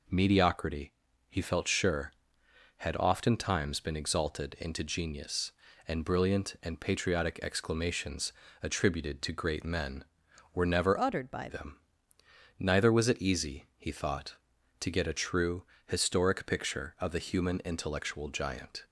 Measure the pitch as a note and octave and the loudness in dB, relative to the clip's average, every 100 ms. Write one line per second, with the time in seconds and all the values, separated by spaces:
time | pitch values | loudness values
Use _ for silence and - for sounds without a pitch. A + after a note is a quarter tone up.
0 | _ F#2 G2 G2 F2+ - D#2+ D2 C#2+ _ | _ 2 6 6 6 4 -6 -6 -10 _
1 | _ _ _ - - F2 - - G2 D2 | _ _ _ -4 0 -2 0 2 2 0
2 | C#2+ _ _ _ _ - - _ E2+ - | -6 _ _ _ _ -20 -20 _ -4 0
3 | F#2 F2+ - A2+ - F2 C#2+ C#2+ - D#2 | 2 4 2 2 0 0 0 -4 -4 -4
4 | D2 F2 D2+ - C#2 - E2+ E2+ D2+ - | 0 0 0 -4 -8 -6 -6 -6 -4 -4
5 | E2 C#2+ D2 - - _ - - - D#2+ | -4 -6 -6 -6 -6 _ -20 -16 -4 -4
6 | D#2+ F2+ F#2 G2 G2+ - F2 D#2+ - G2 | 2 2 4 2 -2 -8 -10 -6 -2 -2
7 | - E2+ E2 - - - - D#2+ F2 - | 0 0 0 -4 -6 -6 -4 -2 -2 -2
8 | E2+ C#2+ - - - - D#2 - G#2 D#2+ | -6 -6 -6 -8 -20 -10 -6 2 2 2
9 | D2 D2 - D#2+ D#2+ D2+ E2 E2 C#2 C#2 | -6 -6 -6 -2 -2 -2 -2 -2 -4 -6
10 | - _ _ - _ F2+ F2 F2 F#2 G2 | -14 _ _ -20 _ 0 4 4 4 4
11 | C4 F#3+ C3 - - - - - _ _ | 2 0 -6 -8 -8 -10 -12 -18 _ _
12 | _ _ _ - - _ F#2 F#2+ A#2 A2+ | _ _ _ -20 -20 _ 4 6 8 6
13 | A2+ A#2+ F#2+ F2 D2+ C2+ - _ E2 - | 4 2 2 0 -2 -8 -16 _ -10 -4
14 | D2 C#2 - - _ _ _ _ - F2+ | -4 -4 -8 -18 _ _ _ _ -2 0
15 | E2 D#2 - F2+ F2 F2+ - _ - - | 0 -2 -2 2 2 -2 -10 _ -6 -2
16 | - F#2 F#2 G2 - F2+ - - C#2 - | 2 4 4 2 -2 -2 -2 -6 -10 -6
17 | F2+ D#2+ - F#2 F2+ F2+ F2+ E2 D#2 D2 | -4 -4 -2 0 0 -2 -4 -4 -4 -4
18 | - - D2 - C#2+ B1+ - - - | -6 -8 -8 -4 -4 -6 -12 -16 -16